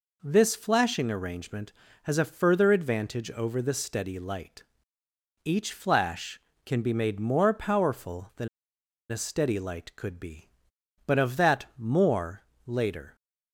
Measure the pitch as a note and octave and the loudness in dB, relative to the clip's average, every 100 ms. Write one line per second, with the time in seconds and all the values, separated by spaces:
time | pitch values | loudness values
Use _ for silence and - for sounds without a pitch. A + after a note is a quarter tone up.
0 | _ _ C#3+ F3+ A3 - - A3+ A#3+ - | _ _ 2 4 4 0 0 2 2 0
1 | A#2+ G2+ F2+ F2 - G#2 G#2+ _ - _ | -2 -2 -4 -6 -8 -10 -10 _ -20 _
2 | - D3+ D#3 - F3 F3+ G3+ G3+ C#3+ A2 | -2 0 -2 2 2 6 6 4 2 -2
3 | G#2+ B2 A2+ - A2+ B2 B2+ C3 - G#2+ | -2 -6 -6 -4 -2 -2 -2 -4 -4 -4
4 | F#2+ F#2 F2+ G2 - - _ _ _ _ | -4 -6 -6 -8 -8 -20 _ _ _ _
5 | _ _ _ _ D#3 F#3+ - - F#3+ C#3 | _ _ _ _ -2 -2 -2 -8 2 4
6 | F2+ E2 - - _ _ - B2+ A#2+ A#2 | 2 -4 -12 -14 _ _ -2 0 0 0
7 | A2 G2+ A2+ C3+ G#3 A3 - G#3 E3+ B2 | 0 0 0 4 2 2 0 2 2 -2
8 | - F2 F#2+ - A#2 _ _ _ _ _ | -8 -10 -12 -10 -10 _ _ _ _ _
9 | - A2+ - - C#3+ G2+ F#2 E2+ - - | -10 -8 -4 -2 0 0 -4 -8 -10 -10
10 | G#2 F2 E2+ D#2 _ _ _ _ _ _ | -10 -8 -14 -14 _ _ _ _ _ _
11 | - C#3 B2+ C3 E3+ C#3 - - A2+ D3+ | 0 2 2 2 2 2 -4 -10 -2 2
12 | F#3+ G#2 E2+ F#2+ _ _ - B2 A2 E2+ | 4 2 -4 -12 _ _ -6 -2 -2 -4
13 | C#2 _ _ _ _ | -14 _ _ _ _